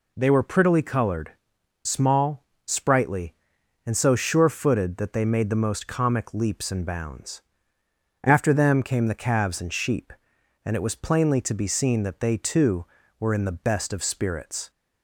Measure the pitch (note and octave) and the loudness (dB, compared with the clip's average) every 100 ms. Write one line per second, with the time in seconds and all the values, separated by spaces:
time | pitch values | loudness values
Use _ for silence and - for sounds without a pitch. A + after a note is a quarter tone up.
0 | _ - C3 C#3 B2+ F#3+ F3+ E3+ - C3+ | _ -2 4 4 4 2 4 4 2 0
1 | A2 E2+ D#2 _ _ _ _ _ - - | 0 -2 -6 _ _ _ _ _ -6 0
2 | C3+ C#3 C#3+ D3 _ _ - - - C3 | 2 2 0 -4 _ _ -8 -4 2 2
3 | G#2 F#2+ E2+ _ _ _ _ _ - A2 | 2 -4 -8 _ _ _ _ _ -6 2
4 | C#3+ B2 - D#3+ D#3+ - D3+ A2+ F#2 F2+ | 2 2 2 2 2 2 2 2 0 -4
5 | G#2 A2+ A2 A2+ G#2 A2 A2 G2+ - - | -4 -2 0 0 0 0 0 -4 -8 -2
6 | B2 A#2 - G#2 A2+ G2 - F#2+ F2 F2 | 0 0 -4 -4 -2 -4 -6 -4 -4 -6
7 | D#2 C2 - - _ _ _ _ _ _ | -8 -12 -16 -18 _ _ _ _ _ _
8 | _ _ B2+ C#3+ D#3+ C#3+ D3 C3+ - B2 | _ _ 2 4 4 4 4 2 0 0
9 | A2+ G#2+ B2 A2+ G2+ F2 F2 - - G2 | 0 -2 -2 0 0 -4 -8 -6 -4 -4
10 | _ - _ _ _ _ G2+ G#2+ G#2+ - | _ -20 _ _ _ _ -4 -2 -4 -6
11 | - D#3+ D#3 C3 - G#2 G2+ - C3+ A#2 | -2 2 2 0 -2 -4 -4 -2 0 0
12 | G2 - A#2 A2 - E3 C#3 F2 - _ | -2 -2 -2 -2 -2 2 2 2 -6 _
13 | _ _ A2 G#2+ G2 F2 A2+ G2+ - F#2+ | _ _ -2 0 -2 -2 -2 -2 -4 -6
14 | - - G2 D#2+ - - - _ _ _ | -6 -4 -4 -4 -8 -12 -12 _ _ _